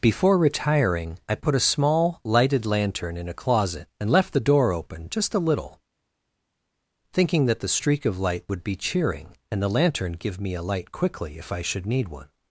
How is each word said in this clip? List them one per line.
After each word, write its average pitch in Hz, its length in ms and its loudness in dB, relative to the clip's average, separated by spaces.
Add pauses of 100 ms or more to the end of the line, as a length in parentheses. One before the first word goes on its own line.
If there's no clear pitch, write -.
Before 185 340 4
retiring, 120 840 2 (100)
I - 60 2
put - 180 -2
a 135 60 2
small, 156 640 0
lighted 120 420 2
lantern 101 520 0
in 87 120 -6
a 85 60 -8
closet 98 520 0 (120)
and 104 100 -2
left 156 240 2
the 151 60 2
door 131 320 4
open 82 400 -6
just - 240 -4
a 180 100 0
little, 151 340 -2 (1300)
thinking 170 320 2
that 117 160 2
the 95 80 -4
streak - 360 0
of 92 140 0
light 90 300 -2
would 95 160 -4
be 98 100 -2
cheering 92 640 -4 (120)
and 98 140 0
the 98 80 2
lantern 107 480 0
give 95 220 -6
me 95 120 -2
a 85 100 -4
light 95 280 -4
quickly 80 480 -4
if - 140 -10
I 87 100 -4
should 95 240 -4
need 120 220 -2
one. 71 180 -12 (240)